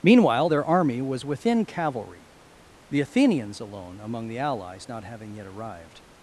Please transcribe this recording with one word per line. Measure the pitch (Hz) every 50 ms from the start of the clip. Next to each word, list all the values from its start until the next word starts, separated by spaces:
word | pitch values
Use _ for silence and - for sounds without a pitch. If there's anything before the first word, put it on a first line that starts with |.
| -
Meanwhile | 170 240 247 202 135 117 123 156
their | 175 156 147 139
army | 151 165 185 175 143 117 123
was | 135 135 131 123 139
within | 143 147 - - 233 233 226 208
cavalry, | - - 175 165 151 131 117 98 92 90 85 - - - - - - - - - - - - - -
the | 147 143
Athenians | 139 - - 247 277 269 190 135 110 101 101 -
alone | 120 101 101 98 90 87 87 101
among | 104 110 120 113 113
the | 113 113 120
allies | 139 147 131 107 92 90 92 98 - -
not | 120 113 98
having | 92 117 107 110 107 104
yet | 107 101
arrived. | 95 95 104 113 110 95 85 82 80 - - - - - -